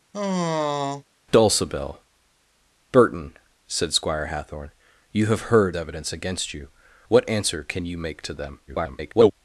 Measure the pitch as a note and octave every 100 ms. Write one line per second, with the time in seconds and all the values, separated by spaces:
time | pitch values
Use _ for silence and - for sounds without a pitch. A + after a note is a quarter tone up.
0 | _ G3+ G3 F#3 E3+ D#3+ D3+ D3 C#3 C#3
1 | _ _ _ A2+ G#2+ - E2 D#2 C#2 -
2 | _ _ _ _ _ _ _ _ _ B2+
3 | A2+ E2+ D2 - _ _ _ - E2+ -
4 | F2 D#2 D2+ D#2 D2 D2+ D2 _ _ _
5 | _ G#2 G#2+ A2 - A2+ F#2+ E2+ D2+ D#2
6 | D#2 E2 F#2 F#2 - D#2 C#2+ _ _ _
7 | _ A#2 - - - E2 D2 F#2 F2 E2+
8 | E2 D2+ - D#2 C#2+ D2 - E2 D#2+ C#2
9 | D#2 A2 A2 _